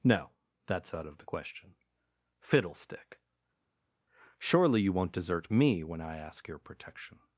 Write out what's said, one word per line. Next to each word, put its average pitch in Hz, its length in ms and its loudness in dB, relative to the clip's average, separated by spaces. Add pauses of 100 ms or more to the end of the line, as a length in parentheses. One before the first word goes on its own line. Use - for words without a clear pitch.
"No; 98 280 2 (340)
that's - 280 -4
out 80 120 -10
of 76 120 -16
the - 80 -20
question." - 520 -12 (680)
"Fiddlestick! - 800 -2 (1200)
Surely 160 420 4
you 98 100 2
won't 90 220 0
desert 87 360 -4
me 113 340 4
when 80 180 -8
I 80 160 -8
ask 78 300 -14
your 78 120 -12
protection? - 600 -18 (180)